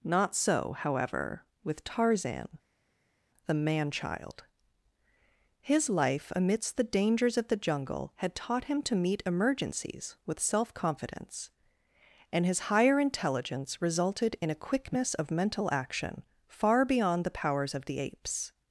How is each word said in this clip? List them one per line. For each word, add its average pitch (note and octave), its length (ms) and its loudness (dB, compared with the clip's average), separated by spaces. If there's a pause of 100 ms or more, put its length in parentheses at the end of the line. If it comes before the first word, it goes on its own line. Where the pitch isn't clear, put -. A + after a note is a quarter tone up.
Not F3+ 320 0
so, - 420 0
however, B2+ 680 -2 (180)
with D#3 200 -6
Tarzan, G#3 640 0 (960)
the D#3 80 -2
man D3+ 380 0
child. - 520 -8 (1160)
His D4+ 280 2
life C#3+ 460 2
amidst F#3 420 2
the B3+ 60 2
dangers A3+ 540 2
of A3+ 100 -2
the A3 100 2
jungle C#3+ 600 -2
had - 180 -4
taught B3 300 -2
him D4 180 0
to - 120 0
meet F#3 300 2
emergencies - 1000 -2
with - 140 -4
self - 340 0
confidence, - 760 -6 (800)
and F3 140 2
his F3+ 260 0
higher B3 280 6
intelligence C3+ 840 -2
resulted F3+ 600 0
in D#3+ 80 0
a D#3 60 -2
quickness - 580 -2
of D3+ 160 -4
mental F#3+ 420 0
action - 500 -4 (260)
far A#3+ 380 4
beyond G3 380 2
the F3+ 140 -4
powers C#3+ 360 0
of C3+ 120 -6
the C3+ 120 -4
apes. - 540 -6 (180)